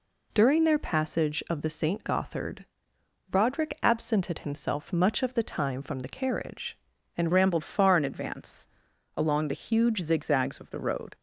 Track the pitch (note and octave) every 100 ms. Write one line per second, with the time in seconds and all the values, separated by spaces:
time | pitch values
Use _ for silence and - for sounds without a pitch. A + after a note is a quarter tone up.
0 | _ _ _ - A#3+ D#4 D#4+ D4+ - D#3
1 | D#3 - D3+ D3+ - D3+ D#3 - D#3+ F#3+
2 | - C3+ - - - - - _ _ _
3 | _ _ _ F#3+ A#3 C4 D#4 - G#3+ A3+
4 | - G#3 F3+ D#3+ - D3 - C#3+ - E3+
5 | F3 - B3+ A#3 A3 - C#3 B2+ - C3
6 | C3 - C4 G#3+ - - - - _ _
7 | _ - E3+ F3+ F#3+ E3+ - - G3 F3
8 | C#3 - - - - - - _ _ _
9 | _ - D#3 D3 D3+ D3+ - A3 A#3 A3
10 | D#3 D#3+ - C3+ C3 - - - B2+ C2
11 | - -